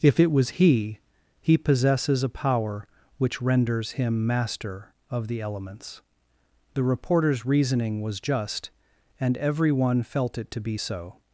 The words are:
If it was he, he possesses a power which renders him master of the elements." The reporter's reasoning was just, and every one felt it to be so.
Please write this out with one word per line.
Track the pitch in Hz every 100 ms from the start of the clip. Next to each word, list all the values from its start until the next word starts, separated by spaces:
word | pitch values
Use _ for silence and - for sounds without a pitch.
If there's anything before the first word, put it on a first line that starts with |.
If | 151 -
it | 170
was | 143 123
he, | - 180 120 104 107 _ _ _ _
he | - 160
possesses | - 131 135 135 - 135
a | 127
power | - 139 120 107 104 - _ _ _
which | 127 -
renders | 123 127 120 113 110
him | - 123 113
master | 113 123 113 - 107 95 - _ _
of | 123 110
the | 117
elements." | 107 104 95 98 - - _ _ _ _ _ _ _
The | 135
reporter's | 127 127 - 170 156 127
reasoning | 117 143 131 127 110 107
was | 110 101
just, | - 131 104 - - _ _ _ _ _
and | 127 127
every | 147 151 160
one | 135 127 123
felt | 117 143 123 -
it | 110
to | 117
be | 107 107
so. | - 95 87 - _